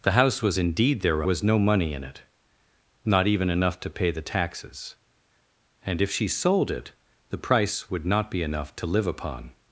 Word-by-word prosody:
The - - +4
house 130 +1 +4
was 105 -4 +1
indeed 100 - +2
their 80 -3 +1
was 90 +2 0
no 110 +1 +4
money 100 -7 +2
in 70 - -8
it 65 0 -14 0.8
not 95 -3 +4
even 105 -3 +2
enough 90 +1 0
to - - -6
pay 90 -4 0
the 80 -1 -6
taxes; - - -5 0.9
and 95 -1 -1
if 100 - +1
she 105 +1 0
sold 190 - +2
it, - - -7 0.4
the - - -5
price 105 -5 +1
would 90 -4 -4
not 105 +4 +1
be 90 -4 -2
enough 75 -2 -5
to - - -5
live 105 +5 +1
upon. 75 -8 -6
95 Hz, 190 wpm, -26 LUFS, 85-105 Hz, 0.9 s, The